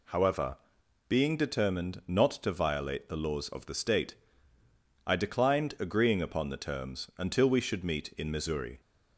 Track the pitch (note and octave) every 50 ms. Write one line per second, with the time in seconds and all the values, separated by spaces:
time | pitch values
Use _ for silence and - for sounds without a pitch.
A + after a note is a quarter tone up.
0 | _ - - F2 F#2+ F#2+ F#2 E2+ D2 C2 C#2 - _ _ _ _ _ _ _ _
1 | _ _ A#2+ B2+ C#3 D3+ D#3+ D3+ D3+ B2+ - A#2+ G#2+ G2 F#2 F2+ F2 F2+ F2+ -
2 | - - F2+ G2 A#2+ C#3+ - - - G#2+ F2 E2 E2+ D#2 D2 C#2+ C#2+ C#2 C#2 C#2
3 | - - E2 D#2 D2+ D2+ D2+ D2 C#2+ - - C#2 - - - - - - A2 F#2
4 | - - - _ _ _ _ _ _ _ _ _ _ _ _ _ _ _ _ _
5 | _ F2+ F#2 F2 G#2 - - A#2+ B2 C3+ C#3+ D3 D#3 C#3+ - - G#2 E2+ F2+ G#2+
6 | A#2 A#2 G#2+ F#2 E2 C#2+ - E2 D2+ C#2+ C2+ - - - C#2+ C2+ C2 C2 B1+ -
7 | - - _ - F#2 F#2 - B2+ C3 C3 B2+ B2+ - - A2 F2+ F2+ F2 D#2+ D2
8 | - - - - D#2+ D#2 D#2 D#2 - E2 D#2 C#2+ B1 A#1+ C2 - _ _ _ _
9 | _ _ _